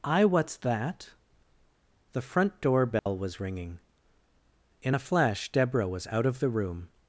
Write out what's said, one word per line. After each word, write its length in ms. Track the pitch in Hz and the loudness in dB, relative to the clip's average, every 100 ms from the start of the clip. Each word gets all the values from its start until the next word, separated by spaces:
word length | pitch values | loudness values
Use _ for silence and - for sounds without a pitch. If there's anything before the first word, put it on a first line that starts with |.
I 220 | 143 170 | 0 4
What's 320 | 208 180 151 - | 4 4 0 -4
that?" 540 | 127 113 131 - - _ _ _ _ _ _ _ _ _ _ | -2 -2 -4 -8 -16 _ _ _ _ _ _ _ _ _ _
The 80 | 127 | -8
front 400 | 127 180 196 - | -2 0 0 0
door 240 | 143 131 | 2 4
bell 320 | 123 110 101 95 | 4 0 0 -4
was 240 | 95 85 | -4 -6
ringing. 380 | 95 92 85 87 _ _ _ _ _ _ _ _ _ _ | -8 -6 -10 -14 _ _ _ _ _ _ _ _ _ _
In 140 | 131 | -2
a 60 | 135 | -2
flash 520 | - 175 131 101 - | 0 2 2 0 -2
Deborah 380 | 139 127 127 95 | 0 2 0 -2
was 180 | 92 - | -4 -4
out 180 | 110 | 0
of 160 | 123 127 | 0 0
the 80 | 135 | -2
room. 400 | 113 95 87 90 _ | 0 -4 -6 -12 _